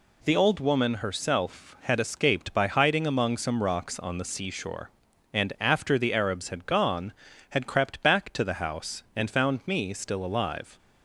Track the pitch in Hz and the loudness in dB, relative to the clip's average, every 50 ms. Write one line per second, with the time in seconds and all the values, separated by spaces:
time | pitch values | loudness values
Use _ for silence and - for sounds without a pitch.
0 | _ _ _ _ - 156 156 170 190 208 202 - 131 143 147 135 123 117 117 110 | _ _ _ _ -2 0 2 4 4 4 2 2 0 2 2 2 2 0 0 -2
1 | - 104 90 - - 156 143 107 92 92 - - - - - - - - 123 113 | -4 -6 -6 -4 -2 0 0 0 0 -2 -6 -16 -20 -20 -20 -8 -2 0 0 0
2 | 113 - - _ - 147 127 110 - - - 110 101 98 - 135 139 151 151 160 | 0 -4 -2 _ 4 4 4 2 -2 -2 0 0 0 2 4 4 4 4 2 0
3 | 156 151 139 131 120 117 120 - - 127 120 117 104 95 90 87 87 - - - | -2 0 0 2 2 0 0 -2 -2 -2 0 0 0 0 0 -2 -4 -6 -12 -8
4 | - 90 87 90 90 - - - 98 92 - - - - 85 50 - - _ _ | -6 -6 -4 -4 -6 -6 -6 -8 -8 -8 -8 -8 -8 -8 -8 -8 -12 -14 _ _
5 | _ _ _ _ _ _ - 107 101 98 - _ 101 120 151 - - - 147 120 | _ _ _ _ _ _ 0 0 0 0 -2 _ 2 2 2 2 4 0 2 2
6 | 120 120 104 110 104 98 92 90 - - 95 85 - - 165 208 202 131 92 87 | 2 2 2 2 2 0 -2 -4 -6 -8 -8 -8 -4 -2 0 0 2 0 0 -2
7 | 90 107 - _ - - - - - _ - 139 131 - - 139 135 - - - | -4 -8 -10 _ -20 -20 -20 -20 -20 _ -2 -2 -2 2 2 2 2 2 -4 0
8 | - 147 175 202 - - _ - 113 95 - - 85 78 78 82 - - - - | 4 4 4 4 0 -6 _ -2 -2 -2 0 -2 -4 -4 -4 -6 -8 -10 -10 -12
9 | _ _ _ 110 107 107 - 135 131 139 135 120 - - 196 165 104 92 101 - | _ _ _ -2 -2 0 2 2 2 2 0 -2 -4 -4 -2 -2 -2 -4 -6 -8
10 | - - 104 95 92 90 98 117 107 78 78 - - - - _ _ _ _ _ | -4 -4 -4 -2 -2 -2 -2 0 -2 -2 -4 -8 -10 -14 -20 _ _ _ _ _